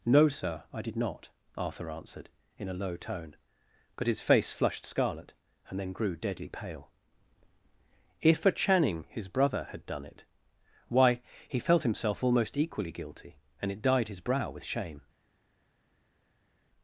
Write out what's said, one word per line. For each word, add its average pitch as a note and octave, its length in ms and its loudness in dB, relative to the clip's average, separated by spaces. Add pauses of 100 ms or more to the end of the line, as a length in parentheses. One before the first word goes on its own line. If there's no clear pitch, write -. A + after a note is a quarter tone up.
"No, C#3+ 240 8
sir, E2+ 340 -4 (100)
I A2+ 80 -6
did G#2+ 140 -6
not," A2+ 340 -4 (260)
Arthur E2+ 360 -4
answered, D#2+ 380 -10 (280)
in G#2 100 -6
a F#2 60 -4
low F#2 240 -4
tone; E2+ 380 -8 (600)
but - 120 -2
his A#2 140 0
face - 300 4
flushed - 340 -2
scarlet, F#2+ 480 -4 (360)
and F#2+ 100 -4
then F#2 140 -4
grew F#2+ 220 -2
deadly F#2 340 -6
pale. E2 400 -10 (1300)
If E3 240 4
a G3 60 6
Channing, C3+ 580 2
his G2 180 -8
brother, B2+ 440 0
had - 160 -12
done D2 180 -6
it - 200 -16 (640)
why, B2 320 4 (260)
he B2+ 120 -2
felt E3 240 4
himself G#2+ 400 0
almost B2 340 2
equally A2+ 340 -2
guilty; D#2 460 -10 (240)
and G2 100 0
it G#2 120 -6
dyed C3 260 2
his F2+ 120 -10
brow B2 300 -2
with C#2+ 140 -10
shame. E2 380 -6 (1800)